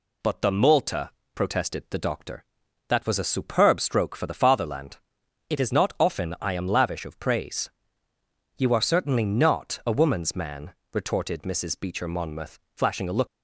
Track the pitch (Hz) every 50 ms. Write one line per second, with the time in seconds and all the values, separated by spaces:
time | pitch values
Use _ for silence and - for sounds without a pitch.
0 | _ _ _ _ - 107 101 _ - 101 95 98 117 143 156 139 - - - 76
1 | 71 - _ _ _ _ _ - 107 92 - 92 85 - - 76 - _ - 87
2 | - 85 73 - - - - - _ _ _ _ _ _ _ _ _ _ 120 117
3 | - 113 101 95 90 - - - 92 - - - 202 190 113 85 - - - 110
4 | 87 80 - - - 76 78 - - 127 131 110 87 76 71 69 69 71 - _
5 | _ _ _ _ _ _ _ _ _ _ 156 135 131 113 120 143 180 202 - -
6 | 151 180 - - 90 82 82 - - 101 92 90 90 92 104 123 131 - 85 -
7 | - 78 - _ - 131 123 107 73 - - - - - _ _ _ _ _ _
8 | _ _ _ _ _ _ _ _ _ _ _ _ 131 120 120 113 - - 165 180
9 | 180 147 131 120 110 101 101 117 151 165 113 73 - - - - - 120 110 123
10 | 160 156 110 87 85 - - 92 82 76 73 71 73 90 _ _ _ _ - 107
11 | - - 113 95 87 - 87 80 - 92 90 - - 82 - _ - 92 - -
12 | 87 85 85 87 85 80 76 80 78 - - _ _ _ _ - 131 107 - -
13 | 101 87 90 113 127 _ _ _